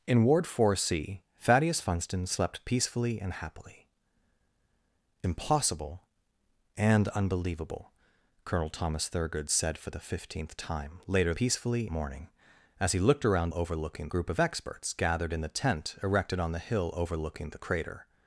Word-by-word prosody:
In 120 -3 +7
Ward 155 +7 +6
four 105 -7 +4
C, 90 0 -1 0.2
Thaddeus 155 +8 +5
Funston 90 +1 -2
slept 90 - -1
peacefully 120 -2 0
and 95 -2 -5
happily. 80 -3 -12 1.4
"Impossible 90 - 0 0.7
and 105 -1 +5
unbelievable," 90 -6 -3 0.5
Colonel 80 -4 -1
Thomas 80 -1 -2
Thurgood 80 -3 -3
said 80 +1 +3
for - - -10
the - - -10
fifteenth 80 0 -8
time, 80 +2 -7
later 90 -3 +3
peacefully 120 -3 0
morning, 75 -4 -6 0.5
as - - +3
he 95 - +1
looked 145 +6 +5
around 90 -5 +3
overlooking 80 -3 -4
group 90 +1 -1
of 80 - 0
experts - - -1
gathered 85 0 0
in 80 - -2
the 80 - -5
tent 75 - -1
erected 95 -2 +1
on 85 -1 -1
the 85 - -6
hill 100 -8 -1
overlooking 85 -2 -4
the - - -15
crater. - - -4
90 Hz, 140 wpm, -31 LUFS, 80-105 Hz, 1.4 s, In